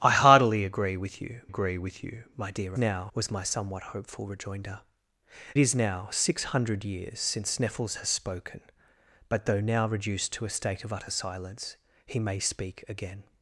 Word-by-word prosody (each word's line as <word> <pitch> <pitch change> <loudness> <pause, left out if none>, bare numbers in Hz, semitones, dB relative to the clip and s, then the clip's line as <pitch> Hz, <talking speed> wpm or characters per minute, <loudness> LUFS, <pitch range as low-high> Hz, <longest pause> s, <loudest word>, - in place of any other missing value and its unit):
"I - - +9
heartily 125 -7 +10
agree 95 -1 -2
with 95 +1 -8
you 120 0 -10
agree 95 -2 -3
with 95 +1 -9
you, 115 0 -10
my 100 -2 -6
dear 95 -1 -6
now," 105 -4 -1
was 115 -3 -1
my 100 -3 -4
somewhat 95 -1 -3
hopeful 100 0 -10
rejoinder. 100 0 -9 0.8
"Is 140 -2 +7
now 105 -7 -1
six - - +3
hundred 115 -6 -1
years 95 -3 -7
since - - 0
Sneffels - - -1
has - - -5
spoken, 90 -1 -2 0.7
but - - -1
though 100 - +2
now 110 +1 +2
reduced 105 -2 -2
to 120 - -5
a 110 - -5
state 95 -1 -3
of 110 - -8
utter 100 -1 -6
silence, 95 +3 -5 0.3
he 130 - -5
may 100 -4 -2
speak 95 -1 -3
again. 100 -2 -10
100 Hz, 175 wpm, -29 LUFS, 95-110 Hz, 0.8 s, heartily